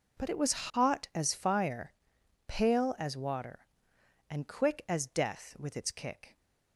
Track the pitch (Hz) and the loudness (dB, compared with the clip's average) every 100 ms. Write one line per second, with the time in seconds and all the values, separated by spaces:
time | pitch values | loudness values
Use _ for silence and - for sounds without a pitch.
0 | _ - 262 - 285 - - 240 254 285 | _ -8 -4 0 0 0 -2 4 4 4
1 | - - 147 - 185 202 180 120 - _ | -4 -2 -2 0 0 2 0 -2 -10 _
2 | _ _ _ _ - - 226 240 262 - | _ _ _ _ -6 2 4 4 2 -2
3 | 151 135 135 135 123 - _ _ _ _ | -4 -4 -4 -4 -6 -14 _ _ _ _
4 | _ _ _ 147 143 - 285 294 - 165 | _ _ _ -8 -6 2 2 2 -2 -2
5 | 135 - 123 95 - - 147 123 - - | 0 0 0 -2 -14 -10 -8 -6 -6 -6
6 | 139 - - _ _ _ _ | -10 -10 -18 _ _ _ _